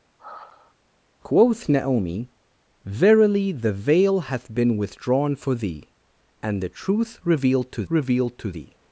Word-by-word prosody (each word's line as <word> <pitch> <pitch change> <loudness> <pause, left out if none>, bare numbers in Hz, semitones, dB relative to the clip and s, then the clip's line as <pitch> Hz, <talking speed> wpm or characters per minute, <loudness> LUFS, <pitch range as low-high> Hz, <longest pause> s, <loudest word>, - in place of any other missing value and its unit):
Quoth 230 -8 +3
Naomi, 125 -6 -1 0.5
"Verily, 200 - +4
the 115 - -2
veil 175 - +2
hath 125 -4 -7
been 120 0 +1
withdrawn 130 +7 -1
for 135 0 -3
thee 95 - -6 0.6
and 105 -3 -4
the 90 - -4
truth 225 +4 -3
revealed 130 -6 +1
to - - -6
revealed 125 -6 -1
to 105 - -7
thee." 80 -6 -14
130 Hz, 120 wpm, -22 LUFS, 110-170 Hz, 0.6 s, Verily